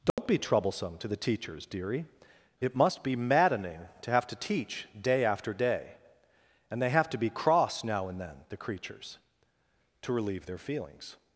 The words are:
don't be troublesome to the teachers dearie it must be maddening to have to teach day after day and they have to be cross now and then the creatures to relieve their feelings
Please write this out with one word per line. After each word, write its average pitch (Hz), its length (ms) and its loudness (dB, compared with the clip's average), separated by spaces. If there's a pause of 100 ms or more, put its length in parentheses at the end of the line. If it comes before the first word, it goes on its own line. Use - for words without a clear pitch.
don't - 240 0
be 208 100 2
troublesome 95 600 0
to - 100 -10
the 104 100 -4
teachers 101 480 -4
dearie 104 400 -4 (540)
it 127 160 -2
must 156 280 4
be 131 120 0
maddening 120 720 2 (140)
to 113 100 -4
have 123 160 4
to - 80 -10
teach - 520 -4 (120)
day 127 260 4
after 107 280 0
day 110 420 0 (760)
and 117 100 -2
they 127 80 2
have 156 200 4
to - 80 -2
be 113 120 2
cross - 540 2
now 104 240 -2
and 92 120 -8
then 80 180 -10 (120)
the 101 80 -10
creatures - 600 -10 (840)
to 127 100 -2
relieve 104 320 -2
their 92 120 -8
feelings 98 600 -8 (180)